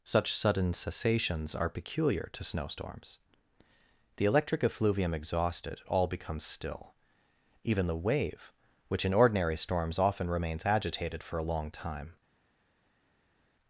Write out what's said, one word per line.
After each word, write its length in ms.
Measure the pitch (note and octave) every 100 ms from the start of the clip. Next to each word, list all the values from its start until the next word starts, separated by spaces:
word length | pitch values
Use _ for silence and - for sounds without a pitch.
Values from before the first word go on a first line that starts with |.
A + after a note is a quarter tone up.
Such 300 | - A2+ -
sudden 400 | - G#2+ G2 F2+
cessations 800 | F2 - - A2+ A2+ - E2 D#2
are 160 | - E2+
peculiar 600 | - - - D#3 F#2 -
to 100 | -
snowstorms. 760 | F2+ F2 C#2 - - - - - _ _ _ _ - _ _ _ _ -
The 80 |
electric 380 | G2+ C#3 D3+ D#3
effluvium 500 | A2+ - G#2+ G2+ F2
exhausted, 680 | D#2+ D#2 E2 E2+ - - - -
all 200 | F#2 F2+
becomes 360 | F2 - D#2
still, 500 | - - D2 - - _ _ _ _ _ _ _
even 240 | A2+ G2 F2
the 80 |
wave, 560 | E2 F#2+ C#3+ F2 - - _ _ _ _
which 180 | F#2+
in 80 | F#2+
ordinary 440 | G2 A#2+ G#2 E2+ D#2+
storms 420 | - F2+ E2 E2+
often 300 | F#2+ - F2
remains 360 | F2 E2+ D#2+
agitated 580 | G2+ G#2+ F2+ - E2+ D#2+
for 140 | - E2+
a 60 |
long 280 | D#2+ D#2+ D2+
time. 440 | - E2+ D2 D2+ - _ _ _ _ _ _ _ _ _ _ _ _ _ _